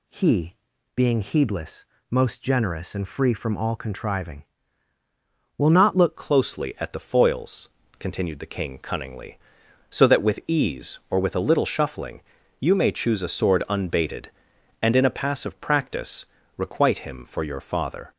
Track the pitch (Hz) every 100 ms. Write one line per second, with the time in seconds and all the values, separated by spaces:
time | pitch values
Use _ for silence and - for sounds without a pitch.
0 | _ - 185 104 82 _ _ _ _ -
1 | 123 117 101 156 123 92 80 - _ _
2 | _ 127 127 - - 131 104 80 - 101
3 | 98 - 131 110 113 90 113 113 110 101
4 | 107 98 82 73 - _ _ _ _ _
5 | _ _ _ _ _ - 147 170 208 180
6 | 175 - - 143 120 - 67 - - -
7 | - 127 104 65 53 - - _ _ _
8 | 92 - 90 71 - - 76 65 - 82
9 | 67 64 53 - _ _ _ _ _ -
10 | 127 113 104 - - 165 104 65 64 -
11 | _ 95 92 92 107 160 107 - 151 -
12 | 65 55 _ _ _ _ 143 196 123 -
13 | 123 107 90 - 104 92 - 101 92 85
14 | 80 64 - _ _ _ _ _ 113 123
15 | 131 - 143 139 - - - 147 - 58
16 | - - - _ _ - 92 - 139 107
17 | - 64 60 - 78 69 - 87 71 50
18 | -